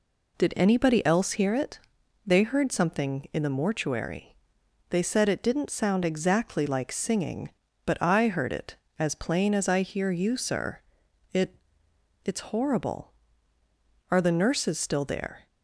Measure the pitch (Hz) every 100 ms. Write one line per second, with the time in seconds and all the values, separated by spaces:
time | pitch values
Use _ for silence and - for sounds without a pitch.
0 | _ _ _ _ 175 - 185 240 262 240
1 | - 170 190 - 196 233 - - _ _
2 | _ _ 208 180 220 269 269 - 170 -
3 | 139 135 - 160 147 135 170 220 151 117
4 | - 78 - _ _ _ _ _ _ 175
5 | 175 214 208 185 233 277 285 - 208 190
6 | 175 156 175 208 240 - 147 135 123 -
7 | - 220 139 107 - _ _ _ - -
8 | 170 202 233 170 127 - - - _ -
9 | 156 - - 170 208 202 190 185 190 196
10 | 190 175 202 247 - - - - _ _
11 | _ _ _ 185 185 _ _ _ _ _
12 | _ _ - - - 214 277 220 120 -
13 | - _ _ _ _ _ _ _ _ _
14 | _ 185 175 170 208 - - 156 - 147
15 | 143 - - - _ _